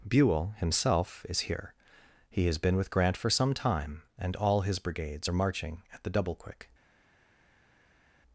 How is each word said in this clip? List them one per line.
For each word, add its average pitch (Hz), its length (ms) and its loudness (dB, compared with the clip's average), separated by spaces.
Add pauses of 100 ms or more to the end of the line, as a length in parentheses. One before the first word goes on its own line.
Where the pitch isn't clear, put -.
"Buell, 101 500 4
himself, 87 720 0
is 90 120 -2
here. - 340 -6 (540)
He 92 180 0
has 80 100 2
been 90 180 2
with 95 140 0
Grant 92 280 2
for 117 120 -4
some 131 240 0
time, 78 500 -4 (140)
and 90 180 -4
all 104 260 2
his 92 180 -2
brigades 78 500 -6
are 87 60 -2
marching 90 500 -2 (100)
at - 100 -20
the 107 60 -6
double 92 260 -2
quick. - 340 -18 (1700)